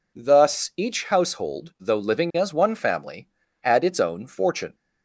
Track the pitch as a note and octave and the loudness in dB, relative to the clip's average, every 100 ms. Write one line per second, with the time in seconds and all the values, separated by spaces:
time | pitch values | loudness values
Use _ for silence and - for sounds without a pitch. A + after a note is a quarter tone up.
0 | _ - A#2+ C#3+ D3 - - - A3+ - | _ -10 6 6 6 2 -6 -4 -4 -4
1 | - F#3+ F3 - E2 C#2 - _ F#2 G#2+ | 0 0 0 -2 -6 -6 -12 _ -2 0
2 | G#2 A2 E3+ E3 G3 D#3 G#3 A3 A2+ E2+ | 0 -2 0 -2 -2 0 0 0 -4 -4
3 | D2 D#2+ - _ _ _ - B2 F3 F3+ | -8 -18 -20 _ _ _ 2 2 2 0
4 | F2 E2+ B2+ - F#2 - E2 _ _ _ | -2 -4 -14 -2 -2 -2 -12 _ _ _